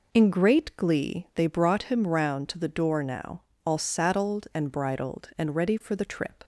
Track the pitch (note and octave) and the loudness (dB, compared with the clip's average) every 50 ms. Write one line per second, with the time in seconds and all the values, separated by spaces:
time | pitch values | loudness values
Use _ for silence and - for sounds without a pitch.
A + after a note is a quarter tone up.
0 | _ _ _ A#3 A3 G3+ F3 F#3 F3+ G#3 C4+ D#4+ - - _ - - E3+ E3 C#3+ | _ _ _ 6 6 6 6 4 4 6 6 4 2 -2 _ -2 2 2 2 2
1 | - - - E3+ - _ _ - E3 E3 - E3+ E3+ E3+ F#3+ G#3 - - B3+ A#3+ | 0 -2 -6 -8 -10 _ _ 0 0 0 2 2 2 2 2 0 -2 -2 -2 0
2 | G#3+ F3 E3 D#3+ D#3 D3 C#3 C#3 C#3 - - E3+ E3+ D3+ D#3 E3+ E3 D#3+ D#3 D3+ | 0 0 0 0 0 0 -2 -4 -6 -8 -6 -6 -6 -4 -2 0 0 0 0 -2
3 | C#3+ C3 B2+ G2+ - - - F3 _ _ _ _ _ E3 D#3 D3+ - - - - | -2 -4 -6 -8 -8 -10 -12 -14 _ _ _ _ _ -2 -2 -2 -2 -4 -2 0
4 | E3 F3 F#3 G3 G3+ G#3 G#3 G#3 - - _ D#3 D3+ C#3 - C#3+ C#3 C3+ C3 C3 | 0 0 2 0 -2 -2 -4 -6 -8 -8 _ -4 -4 -4 -4 -4 -2 -2 -2 -4
5 | C3+ C3 - - - - - - E3 D3+ C#3+ D#3+ F3 F#3+ G#3+ G#3+ - - G#3 F#3+ | -6 -8 -8 -12 -16 -14 -8 -6 -6 -2 -2 -2 0 0 -2 -2 -2 -6 -6 -4
6 | G3+ - - - - - - _ - | -4 -8 -6 -8 -8 -10 -10 _ -20